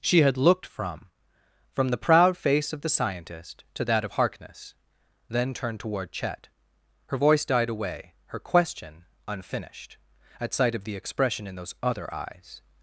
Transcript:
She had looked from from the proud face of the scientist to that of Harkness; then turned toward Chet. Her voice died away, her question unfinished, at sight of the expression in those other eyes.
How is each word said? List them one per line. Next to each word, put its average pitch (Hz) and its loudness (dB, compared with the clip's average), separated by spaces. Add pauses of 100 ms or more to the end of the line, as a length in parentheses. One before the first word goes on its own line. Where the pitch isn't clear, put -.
She 170 6
had 135 4
looked 160 4
from 87 -8 (680)
from 131 2
the 123 0
proud 175 6
face 147 0
of 147 -10
the 160 -4
scientist 87 -6 (120)
to 120 -2
that 110 2
of 107 -8
Harkness; - -4 (540)
then 123 -2
turned 113 -6
toward 98 -4
Chet. - -6 (600)
Her 135 -4
voice 147 4
died 120 0
away, 98 -6 (140)
her 110 -10
question 85 0 (240)
unfinished, 101 -8 (420)
at 120 -4
sight 120 2
of 101 -6
the 104 -6
expression 117 -2
in 92 -10
those 90 -10
other 117 -2
eyes. - -10 (220)